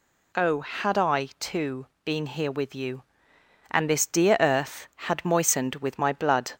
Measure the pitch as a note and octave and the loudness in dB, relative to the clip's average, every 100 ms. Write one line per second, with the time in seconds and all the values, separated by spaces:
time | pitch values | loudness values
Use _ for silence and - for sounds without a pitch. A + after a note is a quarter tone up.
0 | _ _ _ - F3 D3 C#3+ - G3+ G3+ | _ _ _ -2 0 0 -6 -4 -2 2
1 | F3 C#3+ C#3 - - F3+ D3 C3 C3+ _ | 2 0 -2 -10 -6 -4 -4 -6 -12 _
2 | - D#3 D3+ D3+ D3 C#3 C3+ C3+ C3 C3 | -6 -4 -4 -4 -4 -2 -6 -6 -8 -8
3 | _ _ _ _ _ _ _ - D#3 D3+ | _ _ _ _ _ _ _ -2 2 0
4 | - E3+ F#3 - D3+ C3+ D3+ - - - | 2 4 4 6 4 2 -2 -12 -20 -14
5 | - F3 F3+ E3+ E3+ C#3 B2+ C#3 C#3 - | -4 -2 2 2 2 0 -2 -2 -6 0
6 | C#3+ C#3 D3+ C3 B2 | -2 0 2 2 0